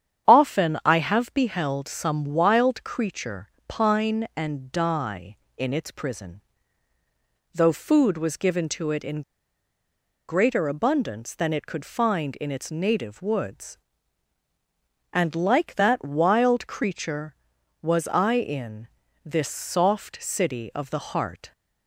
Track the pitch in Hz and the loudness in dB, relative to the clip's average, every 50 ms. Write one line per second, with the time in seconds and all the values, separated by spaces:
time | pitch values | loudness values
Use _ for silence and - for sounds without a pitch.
0 | _ _ _ _ _ - 226 277 294 - - 202 175 160 156 - _ 151 165 165 | _ _ _ _ _ 8 8 8 8 4 2 0 0 0 0 0 _ 4 4 4
1 | 147 - 196 233 247 - _ 277 262 214 - 185 156 139 139 139 139 - - - | 2 2 0 0 0 0 _ 0 0 0 0 -2 -2 -2 -2 -4 -6 -8 -10 -4
2 | - 165 151 151 147 143 143 160 170 196 220 240 247 262 247 - _ - - - | -2 -2 -2 0 -2 0 2 4 4 6 6 6 4 2 0 -2 _ -8 -4 -4
3 | 226 196 - - - 120 104 92 101 _ _ _ _ - - - 220 214 214 214 | -4 -4 -4 -8 -8 -8 -8 -8 -12 _ _ _ _ -16 -2 0 2 2 2 2
4 | 220 220 220 220 220 - _ 160 160 156 147 139 131 131 - 170 170 170 165 156 | 0 0 -2 -2 -4 -4 _ -4 -4 -4 -4 -6 -8 -6 -2 0 0 0 0 0
5 | 131 110 101 92 87 95 110 _ _ _ _ - 131 127 135 156 - - - - | -2 -4 -6 -8 -12 -16 -18 _ _ _ _ -6 -4 -2 -2 -4 -6 -8 -12 -8
6 | - 139 120 - 104 87 85 104 _ _ _ _ _ _ _ _ _ _ _ _ | -6 -6 -6 -8 -12 -14 -16 -18 _ _ _ _ _ _ _ _ _ _ _ _
7 | _ _ _ _ _ _ _ _ _ _ _ 165 165 170 156 - - - 302 302 | _ _ _ _ _ _ _ _ _ _ _ 4 4 4 4 0 0 4 4 6
8 | 277 220 165 160 160 160 - - - 185 170 180 165 151 - - 170 151 151 151 | 6 4 2 0 -2 -4 -2 0 0 0 0 0 -2 -4 -4 -4 -4 -4 -4 -4
9 | - - 151 151 143 _ _ _ _ _ _ _ _ _ _ _ _ _ _ _ | -4 -6 -6 -8 -8 _ _ _ _ _ _ _ _ _ _ _ _ _ _ _
10 | _ _ _ _ _ - 160 180 214 262 - 208 165 143 143 151 220 262 320 302 | _ _ _ _ _ -2 0 2 2 2 2 0 -2 -2 -2 0 0 2 2 2
11 | 208 135 104 110 117 - - - 170 160 160 147 - - - 151 143 - - - | 0 -2 -6 -10 -12 -14 -6 -4 -2 0 0 -2 -4 -6 -8 -8 -8 -8 -2 0
12 | 233 226 202 170 151 139 131 - 147 147 139 131 - - 156 160 180 208 226 208 | 0 2 2 0 -2 -4 -6 -6 -6 -6 -6 -6 -6 -8 -6 -2 0 0 0 -2
13 | 117 104 104 - 180 202 220 202 123 98 - _ - - - _ _ _ _ _ | -2 -8 -10 -8 -4 -4 -2 -2 -4 -6 -10 _ -20 -20 -20 _ _ _ _ _
14 | _ _ _ _ _ _ _ _ _ _ _ _ _ _ _ _ _ _ _ _ | _ _ _ _ _ _ _ _ _ _ _ _ _ _ _ _ _ _ _ _
15 | _ _ - 175 175 160 156 165 175 190 240 311 349 - - - 196 214 247 - | _ _ 0 0 0 2 0 -2 2 4 2 2 2 -2 0 2 4 4 2 0
16 | - 143 143 151 165 180 208 233 247 247 247 233 - - - - 254 202 170 - | -2 -4 0 2 4 4 4 4 4 4 2 0 -2 -10 -6 -4 -4 -4 -4 -4
17 | - - 151 147 151 156 _ _ _ _ _ _ _ _ _ _ - 156 170 170 | -6 -6 -6 -6 -8 -12 _ _ _ _ _ _ _ _ _ _ 0 2 2 2
18 | 160 - - 170 190 214 240 247 - - 147 139 120 110 107 110 117 - _ _ | 0 0 0 2 2 2 2 0 0 -2 -4 -6 -6 -8 -10 -12 -14 -16 _ _
19 | _ _ _ _ _ 156 143 160 147 - - - - - - 180 175 196 208 202 | _ _ _ _ _ -2 -2 -2 -2 -2 -6 -10 -10 -4 0 2 4 4 2 0
20 | - - - - - - - - 190 147 131 117 113 104 _ 147 139 - - 147 | -6 -18 -16 -12 -10 -8 -2 -2 -2 -2 -2 -6 -8 -8 _ -8 -6 -4 -6 -8
21 | - - - - 123 92 90 _ - - _ _ _ _ _ _ _ | -8 -4 -2 -2 -2 -2 -6 _ -20 -20 _ _ _ _ _ _ _